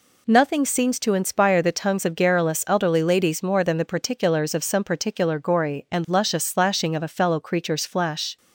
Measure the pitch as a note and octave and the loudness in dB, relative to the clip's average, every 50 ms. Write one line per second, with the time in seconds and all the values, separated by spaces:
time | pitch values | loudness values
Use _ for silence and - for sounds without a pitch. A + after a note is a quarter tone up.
0 | _ _ _ _ _ - A3 A#3+ C#4 - E4 D4 C#4 - - - B3 B3+ B3 - | _ _ _ _ _ 4 4 4 4 4 0 -2 0 0 0 0 0 0 -2 -2
1 | - A3 G3 F#3+ F#3 - - - G3 G3 F#3+ F3 E3+ F3 - - - G3+ G3 F#3+ | 0 0 0 0 0 -2 0 2 4 4 4 4 2 2 -2 0 -2 -2 -2 0
2 | - F3+ E3 - F#3 F3+ F3+ F3 E3+ D#3+ D#3+ - - - F#3+ G#3 G3 F3 E3 E3 | -2 -4 0 2 2 2 4 2 2 0 -2 -4 -2 0 0 2 2 2 2 2
3 | D#3+ E3+ F3+ F#3+ F#3 D#3+ D#3+ - - F#3 G3 G3 F3 E3+ D#3+ D#3+ E3 - - E3 | 2 2 2 2 2 0 -2 -2 -4 0 0 0 0 0 0 -2 -2 -4 -4 -6
4 | - - B3 _ - F3 E3 D#3 D3+ D3+ - D#3+ - - - G3 G3+ - F3 D#3+ | -4 -6 -4 _ 0 2 2 2 0 -2 -2 -4 -2 -2 -2 -2 -2 -2 -4 -4
5 | - - - - F3+ E3 D#3 D3+ D3 F3+ F3 E3+ D#3+ D3 C#3+ C#3+ - _ F#3 F3 | -4 -6 -2 -2 -2 -2 -2 -2 -2 0 0 0 0 -2 -4 -8 -8 _ -4 -4
6 | E3 D#3+ F3+ F#3+ G#3+ - - D#3+ - - - F#3+ F3+ G3 G3 - - D#3+ D#3+ D3+ | -2 0 0 0 0 0 -2 -4 -4 -2 0 0 0 2 0 -2 -2 -2 -2 -4
7 | E3 D3+ - - F#3 F3 E3 D#3 - - - E3+ - - D#3+ D3+ - - - F#3 | -4 -6 -2 0 0 0 0 -2 -2 -4 -4 -4 -2 -2 -4 -4 -4 -4 -2 -2
8 | F3 D#3+ D3+ D3+ - - - _ _ _ | -2 -2 -4 -6 -8 -8 -10 _ _ _